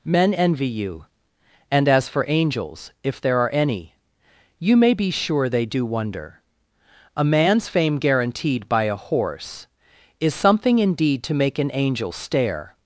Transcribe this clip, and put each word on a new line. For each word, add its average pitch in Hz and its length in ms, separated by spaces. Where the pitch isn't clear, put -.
Men 175 300
envy 165 340
you, 98 380
and 139 180
as 135 220
for 139 180
angels, 135 640
if 139 180
there 127 180
are 120 120
any, 131 440
you 202 180
may 233 200
be 190 160
sure 143 360
they 120 200
do 127 180
wonder! 107 560
A 147 80
man's 160 440
fame 156 320
guaranteed 127 680
by 113 180
a 104 100
horse, 101 720
is 160 140
something 220 460
indeed 156 460
to 156 100
make 139 240
an 143 120
angel 127 400
stare!" 101 640